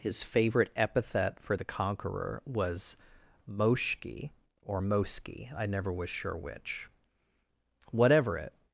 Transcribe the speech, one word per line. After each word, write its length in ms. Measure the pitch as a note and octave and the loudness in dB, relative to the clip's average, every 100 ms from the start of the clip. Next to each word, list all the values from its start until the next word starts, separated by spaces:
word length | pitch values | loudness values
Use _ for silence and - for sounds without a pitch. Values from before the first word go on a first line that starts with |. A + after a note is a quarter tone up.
His 220 | G#2+ G#2 | -2 -2
favourite 480 | - A#2+ A2+ A#2+ G#2+ | 2 4 4 4 2
epithet 640 | - A2 B2+ - G2+ F#2+ - | 2 0 0 0 0 0 -4
for 160 | - | -4
the 120 | G2 | -4
conqueror 760 | - - G2 G#2 F#2+ F#2+ F#2 A2+ | -2 -2 -2 -2 -4 -4 -4 -6
was 520 | - A#2 F2+ F2 - - - - - _ - | -6 -2 -2 -2 -6 -8 -16 -20 -20 _ -10
"moshki" 800 | G2+ A2 B2+ - - - - D3 - _ _ | 2 4 4 0 -4 -8 -10 -12 -14 _ _
or 180 | - F#2+ | -6 -2
"moski" 760 | G2 G#2 F#2+ - - - A#2+ | 2 2 2 -2 -4 -12 -12
I 120 | C#3+ G#2 | -6 -2
never 240 | G2 F#2+ | -2 -2
was 180 | F2+ E2+ | -4 -4
sure 260 | - F#2+ | -6 -6
which. 540 | E2+ C#2+ - - - - _ _ _ _ _ _ _ _ _ - | -6 -8 -10 -10 -12 -12 _ _ _ _ _ _ _ _ _ -6
Whatever 440 | A2+ B2 D3+ A#2 D#2+ | 4 8 8 4 -4
it 180 | - _ _ | -6 _ _